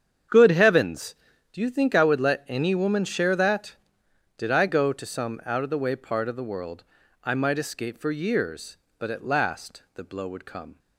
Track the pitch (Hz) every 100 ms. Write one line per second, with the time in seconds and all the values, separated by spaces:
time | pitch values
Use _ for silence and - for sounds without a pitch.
0 | _ _ _ 226 233 165 220 165 95 80
1 | - - _ _ _ - 240 247 269 185
2 | 156 143 135 143 - 127 165 185 196 208
3 | 190 - 180 185 190 208 - - _ _
4 | _ _ _ - 113 135 190 156 139 131
5 | 113 - 117 113 127 120 139 151 131 131
6 | - 110 113 120 120 98 87 85 _ _
7 | _ _ - 131 139 143 147 - 117 117
8 | 151 151 185 226 87 78 - - _ _
9 | 110 113 120 143 104 80 - - _ -
10 | 90 95 95 92 - 95 78 - _